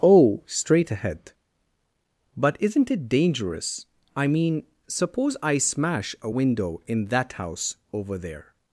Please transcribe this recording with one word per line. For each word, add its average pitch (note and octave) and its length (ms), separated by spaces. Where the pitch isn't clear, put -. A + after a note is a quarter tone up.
"Oh, E3 440
straight - 460
ahead." - 420
"But C#3 240
isn't A#3+ 300
it E3+ 180
dangerous? A#2 800
I C#3+ 120
mean, D#3+ 360
suppose C4 560
I D3+ 140
smash C#3+ 640
a A2+ 80
window A2 600
in A2 200
that B2 260
house - 420
over G2+ 240
there?" E2 360